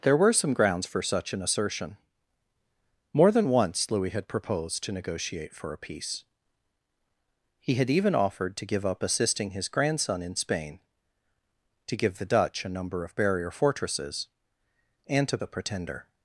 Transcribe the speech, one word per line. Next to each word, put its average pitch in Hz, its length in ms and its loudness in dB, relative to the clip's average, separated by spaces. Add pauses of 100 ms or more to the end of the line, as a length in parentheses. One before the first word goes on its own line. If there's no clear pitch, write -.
There 139 140 6
were 202 160 6
some 156 200 2
grounds 98 340 4
for 92 160 -4
such - 280 -2
an 95 120 -4
assertion. 101 520 -2 (1160)
More 170 180 8
than 208 180 2
once 113 420 2
Louis 95 180 0
had 98 180 -4
proposed 90 560 -4
to - 80 -6
negotiate 87 640 -6
for 78 200 -10
a 76 40 -10
peace. - 460 -10 (1400)
He 135 160 0
had 127 160 2
even 185 240 2
offered 98 420 0
to - 80 -10
give 98 180 -2
up 95 200 -2
assisting 104 480 0
his 95 180 -6
grandson 143 540 0
in 90 120 -6
Spain, 80 440 -4 (1040)
to - 100 -4
give 104 220 0
the 98 80 -6
Dutch 98 400 2
a 92 100 -4
number 92 300 -4
of - 100 -18
barrier 92 360 0
fortresses, - 760 -2 (800)
and 139 240 0
to - 80 0
the 95 100 -6
Pretender. 87 640 -8 (140)